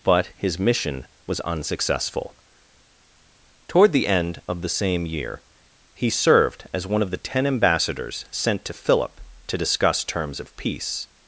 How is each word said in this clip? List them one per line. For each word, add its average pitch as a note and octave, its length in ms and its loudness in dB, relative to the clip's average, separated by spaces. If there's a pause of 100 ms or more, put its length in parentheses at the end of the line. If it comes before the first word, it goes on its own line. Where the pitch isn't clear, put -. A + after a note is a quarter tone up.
But F2+ 320 4
his F2 240 -4
mission F2 460 0 (220)
was F#2 140 -4
unsuccessful. - 920 -4 (1300)
Toward F#3+ 240 6
the C#3+ 160 2
end F2 400 0
of F2 160 -4
the F2 60 -2
same F2+ 360 0
year C#2 380 -6 (500)
he A#2+ 160 -2
served G2+ 640 2
as F2+ 140 -4
one G#2+ 160 2
of F#2 80 -2
the F2+ 60 -2
ten - 280 -2
ambassadors E2+ 840 0
sent - 340 -2
to - 80 -8
Philip - 480 0 (280)
to F#2+ 80 -4
discuss E2+ 480 0
terms D2 340 -4
of C#2+ 160 -12
peace. - 540 -6 (180)